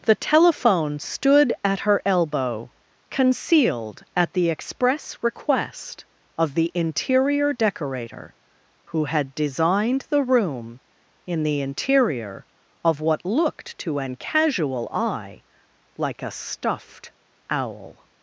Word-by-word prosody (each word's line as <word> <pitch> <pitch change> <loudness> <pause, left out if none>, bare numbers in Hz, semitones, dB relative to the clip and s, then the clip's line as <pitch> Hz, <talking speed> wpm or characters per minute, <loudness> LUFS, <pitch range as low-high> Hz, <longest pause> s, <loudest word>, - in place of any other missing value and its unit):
The 220 - +5
telephone 235 - +4
stood 285 - +4
at 195 -1 +1
her 205 -1 +3
elbow, 145 - 0 0.4
concealed 255 - +2
at 175 -1 +2
the 180 -2 +2
express 250 - -2
request 235 0 -2 0.3
of 160 -4 0
the 165 0 +1
interior 260 - +1
decorator 145 - -3 0.5
who 155 -2 -2
had 145 -3 -2
designed 180 - +1
the 290 -1 +3
room 145 - 0 0.5
in 170 -3 -2
the 150 -2 0
interior 140 - 0 0.4
of 165 -3 +2
what 155 +1 0
looked 295 - -1
to 150 -5 -3
an 130 -2 -5
casual 155 - 0
eye - - -4 0.5
like - - -4
a - - -5
stuffed - - -6 0.4
owl. - - -6
170 Hz, 110 wpm, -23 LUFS, -, 0.5 s, The